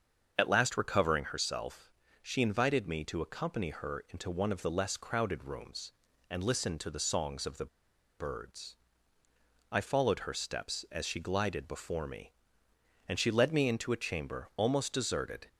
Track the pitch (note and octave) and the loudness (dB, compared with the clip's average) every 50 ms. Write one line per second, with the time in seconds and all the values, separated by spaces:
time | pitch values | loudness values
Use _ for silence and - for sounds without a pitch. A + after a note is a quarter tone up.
0 | _ _ _ _ _ _ _ - F#2+ - G2 A2 B2+ - - - G#2+ - - G2+ | _ _ _ _ _ _ _ 2 4 6 6 4 4 4 0 -2 -2 4 4 4
1 | F2+ D#2+ D#2+ D2 C#2 - - - - - C2 A#1+ A1+ C2 - - - _ _ _ | 6 6 4 2 0 -2 -4 -4 -4 -2 -2 -4 -6 -6 -10 -12 -20 _ _ _
2 | _ _ _ _ _ - - C3+ B2 A2 G2 G#2+ B2 C#3 C#3+ C3 G2+ D#2+ D#2+ D#2 | _ _ _ _ _ -4 2 2 2 4 4 4 4 4 4 2 2 0 -2 -2
3 | D#2 - - E2+ D#2+ - - - D#3 E3+ - A#2 F#2 D#2 D2 - - D2 C#2+ C#2+ | -2 -2 -2 -2 -2 -4 -4 -4 -4 -2 -2 -2 -2 -2 -4 -6 -6 -6 -6 -6
4 | - _ - - - F#2+ F2+ F2 G2 G#2+ G2+ F2+ - E2+ E2 F#2 F#2+ F#2+ - - | -8 _ -12 -8 -6 -4 0 0 2 0 0 0 0 0 2 2 0 0 -4 -8
5 | - - - A#2 A2+ G2+ E2+ C#2+ C2 C2+ C#2 - - - - - - - _ _ | -6 -2 0 0 2 0 -2 -6 -6 -8 -8 -8 -8 -12 -12 -12 -12 -12 _ _
6 | _ _ _ _ _ _ F2+ F2+ F#2 A2+ C3 - - G#2+ E2+ - - - D#2 D#2 | _ _ _ _ _ _ -4 0 2 2 2 2 0 -2 -2 -2 -4 -6 -4 -2
7 | - - - F2+ D#2 C#2+ C#2 C#2 - D2+ D2 - D2 - _ _ _ _ _ _ | -2 0 2 2 0 0 -4 -4 -6 -6 -4 -6 -8 -8 _ _ _ _ _ _
8 | _ _ _ _ - C#2+ B1+ A1+ A#1 - - - - - - _ _ _ _ _ | _ _ _ _ -6 -6 -4 -6 -10 -12 -14 -14 -14 -14 -16 _ _ _ _ _
9 | _ _ _ _ _ _ _ _ _ _ _ _ _ _ A#2 G#2+ - - - C3+ | _ _ _ _ _ _ _ _ _ _ _ _ _ _ -2 -2 0 2 2 4
10 | C3+ A#2 F#2 - - D#2 D2 - - - - A#1 - - - - - - - E2 | 6 6 4 2 0 -6 -4 -4 -4 -4 -4 -6 -4 -6 -8 -8 -8 -6 -6 -4
11 | D#2+ - - F2 D#2+ F2+ F2+ G2 G#2 G2+ E2+ E2 C#2 - D2 - - - F2 D#2+ | -4 -2 -4 -4 -2 0 2 2 2 2 -2 -4 -6 -6 -10 -10 -4 -4 -2 -2
12 | D2+ C#2 B1 G#1 G1+ - _ _ _ _ _ _ _ _ _ _ _ _ _ _ | -2 -4 -6 -10 -12 -16 _ _ _ _ _ _ _ _ _ _ _ _ _ _
13 | _ - G2+ - - A#2+ G#2+ A2+ A#2+ D3 D#3+ D3+ C#3 B2+ A2+ A2+ - - A#2 - | _ -4 -2 2 2 4 6 6 6 6 6 4 4 4 2 0 0 -2 -2 -2
14 | - - F#2 D#2+ D2 C2 C2 B1+ - - _ - A2 A#2+ C#3 C#3 C3 - - C3+ | -2 -4 -4 -4 -4 -4 -6 -8 -8 -8 _ 2 2 4 4 2 0 0 -2 -2
15 | A2 - F2+ D2 B1+ A#1 A#1 - - - _ | -2 0 0 -2 -2 -4 -8 -12 -12 -18 _